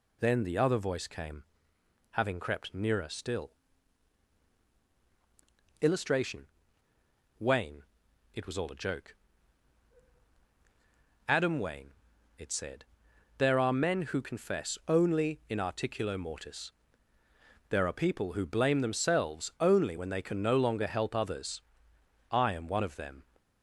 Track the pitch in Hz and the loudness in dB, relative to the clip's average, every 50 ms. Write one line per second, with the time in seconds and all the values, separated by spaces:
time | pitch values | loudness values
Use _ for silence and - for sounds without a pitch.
0 | _ _ _ _ 117 117 123 123 110 90 85 95 127 131 123 113 98 98 87 82 | _ _ _ _ 2 4 4 4 2 0 2 2 4 4 4 2 0 -2 -2 -2
1 | - - - - 82 76 76 76 - _ _ _ _ _ _ _ _ _ _ _ | -6 -8 -8 -10 -8 -8 -10 -14 -16 _ _ _ _ _ _ _ _ _ _ _
2 | _ _ - - 113 104 90 87 - - 104 - - - - 95 101 110 110 101 | _ _ -2 -2 -2 -2 -2 -6 -4 -4 -4 -4 -4 -10 -6 -2 0 0 0 0
3 | 82 78 - - - 123 120 101 76 - _ _ _ _ _ _ _ _ _ _ | -2 -6 -10 -8 -4 -4 -4 -4 -4 -8 _ _ _ _ _ _ _ _ _ _
4 | _ _ _ _ _ _ _ _ _ _ _ _ _ _ _ _ _ _ _ _ | _ _ _ _ _ _ _ _ _ _ _ _ _ _ _ _ _ _ _ _
5 | _ _ _ _ _ _ _ _ _ _ _ _ _ _ _ _ 151 156 185 180 | _ _ _ _ _ _ _ _ _ _ _ _ _ _ _ _ 2 2 2 2
6 | - - 143 131 123 - - - - _ _ _ _ _ _ _ _ _ _ _ | 0 0 0 0 0 -2 -6 -12 -16 _ _ _ _ _ _ _ _ _ _ _
7 | _ _ _ _ _ _ _ _ 107 120 131 127 95 73 73 71 - _ _ _ | _ _ _ _ _ _ _ _ 2 4 4 4 2 -4 -10 -18 -20 _ _ _
8 | _ _ _ _ _ _ _ - - - 92 95 85 73 - - - 98 90 71 | _ _ _ _ _ _ _ -10 -8 -6 -4 -4 -4 -4 -6 -6 -6 -6 -6 -6
9 | _ - - _ _ _ _ _ _ _ _ _ _ _ _ _ _ _ _ 494 | _ -20 -20 _ _ _ _ _ _ _ _ _ _ _ _ _ _ _ _ -20
10 | _ _ _ _ _ _ _ _ _ _ _ _ _ _ _ _ _ _ _ _ | _ _ _ _ _ _ _ _ _ _ _ _ _ _ _ _ _ _ _ _
11 | _ _ _ _ _ - 139 160 175 170 165 139 101 85 73 69 67 69 - _ | _ _ _ _ _ 2 2 2 2 0 0 -2 -2 -4 -6 -8 -14 -18 -20 _
12 | _ _ _ _ _ _ _ - 78 - - - 80 71 67 67 - _ - _ | _ _ _ _ _ _ _ -16 -10 -8 -8 -8 -8 -10 -12 -14 -20 _ -20 _
13 | _ _ _ _ _ _ _ - 135 135 131 131 131 127 127 131 147 175 185 190 | _ _ _ _ _ _ _ 0 2 4 4 4 4 2 2 2 2 0 0 -2
14 | 165 - - 143 - - 123 110 - - 98 80 - - - - _ - 160 165 | -2 -2 -2 -2 -2 -4 -10 -10 -4 -4 -4 -4 -4 -6 -10 -8 _ 4 4 6
15 | 175 175 165 156 156 151 156 - - - 110 104 95 90 - - - 120 - - | 6 6 4 2 0 0 -4 -6 -8 -4 -2 -2 -2 -2 -2 -4 -6 -6 -4 -2
16 | 110 104 98 95 87 80 78 - - 76 - - - - _ _ _ _ _ _ | -2 -2 -2 -4 -4 -6 -8 -10 -12 -14 -14 -14 -14 -16 _ _ _ _ _ _
17 | _ _ _ _ _ _ _ _ _ - - - _ _ - 98 92 87 - - | _ _ _ _ _ _ _ _ _ -20 -20 -20 _ _ 2 2 2 2 2 0
18 | 160 180 185 - 104 90 87 101 95 76 - 110 127 139 147 139 131 113 110 - | 0 0 0 0 -4 -4 -2 -4 -4 0 2 2 4 4 4 2 0 0 -2 0
19 | - 170 170 151 101 78 78 82 - - _ _ 160 180 196 202 151 101 82 80 | 2 2 4 4 2 0 -4 -10 -12 -12 _ _ 4 6 6 6 4 2 -2 -4
20 | 90 95 95 95 - - 110 98 101 110 123 135 127 120 113 104 107 - - 113 | -4 -4 -4 -4 -4 -4 -4 0 2 4 4 4 4 2 2 0 -2 -2 0 -2
21 | 110 104 - 113 110 95 82 67 - - - - _ _ _ _ _ - _ _ | -2 0 0 -2 -2 -2 -4 -8 -8 -10 -10 -12 _ _ _ _ _ -20 _ _
22 | _ _ _ _ _ _ - 123 123 113 92 82 82 82 95 107 104 90 - - | _ _ _ _ _ _ 2 2 2 2 0 -4 -4 -2 0 0 0 -2 -4 -8
23 | 76 71 67 67 - _ _ _ _ _ _ _ | -10 -10 -12 -16 -20 _ _ _ _ _ _ _